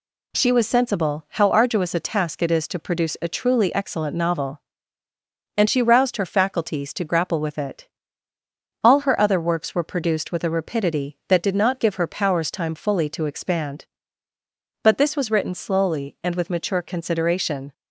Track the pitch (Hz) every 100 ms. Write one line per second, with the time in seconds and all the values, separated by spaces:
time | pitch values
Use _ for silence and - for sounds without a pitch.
0 | _ _ _ - 240 247 220 254 247 180
1 | 151 147 _ - 202 196 240 208 180 165
2 | - 214 170 - 165 165 - 170 - 170
3 | 165 - 170 - 247 254 196 190 - 170
4 | 156 170 170 170 139 151 _ _ _ _
5 | _ _ _ _ _ - 214 254 226 240
6 | 262 - 185 202 190 - - 143 143 -
7 | 165 170 180 160 151 151 139 - - _
8 | _ _ _ _ _ _ _ _ 233 285
9 | 277 - 202 185 165 165 - 180 165 180
10 | 165 160 - 170 170 165 - 233 196 151
11 | 139 - _ 185 196 196 220 262 220 -
12 | 170 - 196 180 160 - 165 160 - 202
13 | 151 - 151 - - 170 147 139 - _
14 | _ _ _ _ _ _ _ _ 220 220
15 | 294 - 220 214 180 180 - 190 196 151
16 | 139 _ 180 175 170 175 - 180 - 170
17 | - 165 165 180 - 139 139 _ _